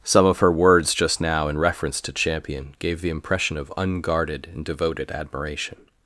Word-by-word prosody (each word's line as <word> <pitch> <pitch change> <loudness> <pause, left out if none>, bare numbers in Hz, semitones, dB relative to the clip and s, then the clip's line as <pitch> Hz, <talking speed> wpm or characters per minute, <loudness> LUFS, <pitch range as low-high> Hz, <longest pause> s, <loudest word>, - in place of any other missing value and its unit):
Some 95 -2 +6
of 95 -1 +4
her 90 - +6
words 90 -2 +6
just - - +1
now 80 -2 0
in 75 0 -3
reference - - 0
to - - -7
Champion 70 -3 -3
gave 85 -1 -3
the 90 -2 -2
impression 80 +1 -1
of 70 -3 -9
unguarded 80 -6 -2
and 75 - -10
devoted 80 0 -4
admiration. 75 +2 -7
80 Hz, 180 wpm, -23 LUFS, 75-90 Hz, -, Some